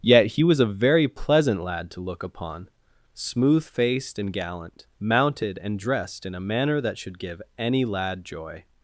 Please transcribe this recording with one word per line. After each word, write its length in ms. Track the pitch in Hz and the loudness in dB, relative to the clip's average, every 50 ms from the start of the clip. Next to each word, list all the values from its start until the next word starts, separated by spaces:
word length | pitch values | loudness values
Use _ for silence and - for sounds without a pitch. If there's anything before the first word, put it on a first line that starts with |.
Yet 260 | - 113 120 120 104 | 8 8 8 8 8
he 160 | 113 - 151 156 | 4 2 2 4
was 160 | 175 165 139 | 4 6 6
a 60 | 123 | 4
very 420 | 107 101 98 117 131 151 165 156 | 2 2 2 2 4 4 4 4
pleasant 560 | 131 _ - - - 147 156 151 135 104 90 85 | 2 _ -6 0 2 2 4 4 2 0 0 -2
lad 280 | 90 87 85 87 90 | -4 -6 -6 -8 -10
to 100 | - 92 | -10 -10
look 220 | 90 92 87 - - | -8 -8 -8 -8 -10
upon, 460 | 92 _ - 90 80 78 82 - - _ _ _ _ _ _ _ _ _ | -12 _ -10 -10 -10 -10 -12 -16 -18 _ _ _ _ _ _ _ _ _
smooth 520 | - - - - 117 123 139 156 160 156 | -12 -12 -6 0 2 4 4 4 2 0
faced 520 | - _ - 120 120 127 131 131 - - | -4 _ 0 0 2 0 -2 -4 -8 -8
and 140 | - 101 98 | -6 -6 -4
gallant, 540 | 90 101 87 87 90 87 82 85 _ - - _ _ | -4 -6 -6 -6 -8 -10 -10 -14 _ -20 -20 _ _
mounted 640 | _ 101 107 113 123 139 147 139 - 117 101 92 - | _ -2 2 4 4 4 2 0 -2 -6 -6 -6 -6
and 160 | - 104 104 | -6 -6 -6
dressed 480 | 98 98 120 135 117 85 - - - - | -4 -4 -4 -4 -4 -4 -8 -12 -12 -10
in 80 | 95 92 | -10 -8
a 60 | 90 | -6
manner 400 | 92 101 110 120 135 147 151 147 | -6 -4 -2 -2 0 0 -2 -2
that 180 | 123 110 - | -2 -4 -6
should 220 | - - 101 92 - | -6 -12 -14 -12 -10
give 220 | - 90 87 87 - _ _ | -10 -10 -10 -12 -16 _ _
any 260 | - 113 120 131 131 127 | -6 -2 0 0 0 0
lad 400 | 113 101 92 95 95 95 92 90 | 0 -2 -2 -2 -4 -6 -8 -10
joy. 400 | - 87 82 80 80 78 82 - _ _ _ | -12 -12 -12 -12 -12 -14 -16 -18 _ _ _